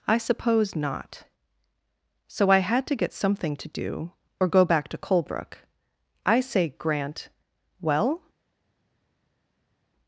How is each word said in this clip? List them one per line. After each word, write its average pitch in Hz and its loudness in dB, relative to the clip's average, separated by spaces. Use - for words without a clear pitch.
"I 214 2
suppose 220 0
not." - -6
"So - 0
I 190 6
had 220 0
to 285 0
get - -2
something 196 -2
to - -16
do, 151 -6
or 185 2
go 185 6
back 160 0
to - -8
Colebrook. - -2
I 226 2
say, 190 0
Grant" 147 -4
"Well?" 175 0